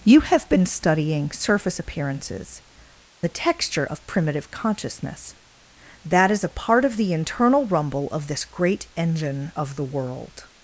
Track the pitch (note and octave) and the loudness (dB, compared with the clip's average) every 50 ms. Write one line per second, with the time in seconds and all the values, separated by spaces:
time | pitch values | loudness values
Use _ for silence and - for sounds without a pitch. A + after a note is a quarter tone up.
0 | - G#3+ B3 D#4 - - F4+ D4 - - - F#3+ F3+ - - - - F3 D#3 D#3 | 10 10 8 8 8 6 2 2 2 2 2 2 2 2 0 0 2 2 2 2
1 | D3 D#3 D#3 D3 D3 D3+ - - - - G#3 G3 - F#3 - - - - - E3+ | 0 0 0 -2 -2 -4 -4 -4 0 0 0 0 0 -4 -4 -4 -8 -8 -6 -4
2 | C#3+ C#3 C3+ C#3 - - F#2 F#2+ - - - - - - - - - - - - | -4 -4 -4 -6 -8 -8 -10 -10 -10 -12 -14 -16 -18 -20 -20 -20 -20 -20 -20 -20
3 | - _ _ _ - E3 - - - E4+ E4 - - - - D#3+ C#3 - D#3 - | -20 _ _ _ -6 -4 -4 -2 -2 -2 0 0 -4 -4 -2 -2 -2 -4 -6 -12
4 | - - - G3 D#3+ D3+ C#3+ D3 - - - - - A3 G3+ - - B2+ - - | -10 -4 -2 0 0 0 -2 -4 -6 -8 -12 -4 -2 -2 -2 -2 -6 -8 -8 -8
5 | - - - - - - - - _ - _ - - - - - - - - - | -10 -10 -10 -12 -14 -16 -16 -18 _ -20 _ -20 -20 -20 -20 -20 -20 -20 -20 -16
6 | - D#3+ F3+ F3+ F#3+ F#3+ G#3 G3+ - - - - - - A3+ B3 B3+ C4+ A3+ G#3 | -4 2 4 4 4 4 2 0 -2 -4 -6 -8 0 2 4 4 4 2 0 0
7 | A3 F#3 E3+ D#3+ D#3+ - - - A#3+ B3 C4 C#4+ C#4 G#3 F#3 D#3 D3+ C#3+ C3 C#3 | 0 0 0 -2 -2 -4 0 2 4 4 4 4 2 2 0 0 0 -2 -4 -4
8 | C#3+ - - D#3 D3 D3 D3 - - - - - F3+ F3 G3+ - - - - - | -4 -4 -6 -6 -6 -4 -6 -6 -6 -8 -2 0 0 0 0 -2 -6 -10 -6 -2
9 | E3 E3 D#3+ D#3 D#3 C#3+ C#3 C#3 C#3 D#3+ - D#3 D3+ C#3 C#3 C#3+ C#3+ C3 C#3+ C#3 | -2 0 0 0 -2 -4 -4 -4 -6 -6 -6 -6 -6 -6 -4 -6 -6 -4 -4 -4
10 | C3 B2 B2+ B2+ A#2 - - - - - _ _ | -6 -6 -8 -10 -12 -14 -16 -20 -20 -20 _ _